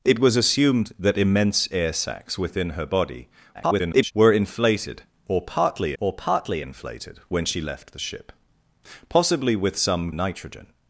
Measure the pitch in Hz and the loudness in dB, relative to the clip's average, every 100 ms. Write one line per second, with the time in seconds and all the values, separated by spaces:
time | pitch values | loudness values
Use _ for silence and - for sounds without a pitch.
0 | - 117 131 117 107 - 143 123 104 - | 2 4 4 4 2 2 2 2 -2 0
1 | 95 98 98 101 104 - - 90 82 78 | 0 2 4 4 2 0 -2 -2 -2 -2
2 | - - - - 90 95 87 76 76 95 | -6 -8 -10 -6 -4 -2 -4 -6 -2 0
3 | 76 62 62 _ - - 165 101 85 - | -2 -6 -18 _ -20 -6 -2 0 2 2
4 | - 107 113 104 98 - 117 107 - - | 2 6 6 6 0 0 0 0 -4 -14
5 | - _ - 95 - - 170 - 82 69 | -18 _ -4 -2 -2 0 0 0 -4 -2
6 | 101 - - 185 - 85 67 - 64 58 | -4 -4 -2 -2 -2 -6 -6 -12 -12 -12
7 | - - _ 87 85 90 76 65 - 73 | -16 -18 _ -2 -2 -4 -6 -8 -14 -12
8 | - - - _ _ _ _ _ - - | -10 -10 -16 _ _ _ _ _ -20 -20
9 | - 170 175 160 127 107 95 - - 87 | 0 0 2 0 0 0 0 0 -2 -2
10 | 85 78 95 85 - - - _ | -2 -4 -6 -6 -14 -16 -20 _